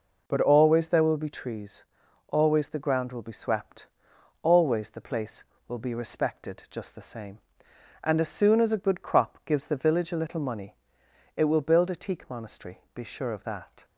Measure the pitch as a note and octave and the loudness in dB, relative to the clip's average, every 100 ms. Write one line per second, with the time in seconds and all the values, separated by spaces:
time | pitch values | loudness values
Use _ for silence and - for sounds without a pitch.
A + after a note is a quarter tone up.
0 | _ _ _ C3+ C3+ D3 D#3 D#3+ D#3+ E3 | _ _ _ 0 6 6 6 4 4 2
1 | D#3+ D#3 D3+ - B2+ A2 G#2 - _ _ | 2 0 -4 -8 -8 -8 -8 -12 _ _
2 | _ _ _ D3+ D#3 D#3 C#3+ D3 C#3+ C3 | _ _ _ 2 4 2 0 -4 0 0
3 | B2 B2 A2+ - - A2 - - - _ | -2 -8 -8 -8 -2 -2 -2 -20 -20 _
4 | _ _ _ _ D#3+ F3 D#3 A2+ G#2 - | _ _ _ _ 4 4 4 0 -2 -12
5 | - A#2+ G#2+ - - _ _ A#2+ B2 A#2 | -6 -6 -6 -12 -18 _ _ -6 -4 -4
6 | A#2 - C3 _ A2 F#2+ - - - - | -4 -2 -4 _ -12 -12 -10 -10 -10 -10
7 | - A#2 G#2 G2+ _ _ _ - - - | -10 -10 -10 -14 _ _ _ -20 -20 -8
8 | - D#3+ D#3+ - G#3 A3 A3+ G#3+ G3 F#3 | -2 0 0 2 4 4 2 2 0 -2
9 | - D3 A2+ _ - C#3+ - C#3 D#3 E3+ | 2 2 2 _ -2 -2 0 0 2 2
10 | E3 E3 D#3+ E3 C#3 A2 G2 _ _ _ | -2 -4 -4 -4 -4 -6 -10 _ _ _
11 | _ _ _ - D#3 D#3 C#3+ E3 F3+ F3 | _ _ _ 0 2 2 4 4 4 -2
12 | - F3+ - A#2+ A2+ - F2+ F#2 _ - | -4 -6 -6 -10 -8 -8 -10 -14 _ -12
13 | A2+ - B2+ G#2 - G2+ - - - | -10 -6 -4 -4 -6 -10 -12 -20 -20